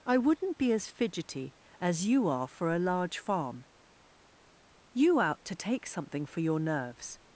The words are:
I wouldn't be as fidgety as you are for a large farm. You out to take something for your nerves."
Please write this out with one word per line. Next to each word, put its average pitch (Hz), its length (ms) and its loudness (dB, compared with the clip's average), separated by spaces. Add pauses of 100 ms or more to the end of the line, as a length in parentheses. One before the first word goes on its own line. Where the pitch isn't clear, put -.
I 254 120 4
wouldn't 311 400 2
be 254 160 2
as 220 140 -2
fidgety 156 680 -6 (240)
as 180 260 0
you 240 220 4
are 131 200 0
for 165 260 -2
a 170 60 2
large 180 380 0
farm. 131 480 -4 (1300)
You 302 300 4
out 156 240 0
to 185 100 -8
take 226 320 -4
something 147 380 -6
for - 160 -6
your 160 180 0
nerves." 147 640 -4 (140)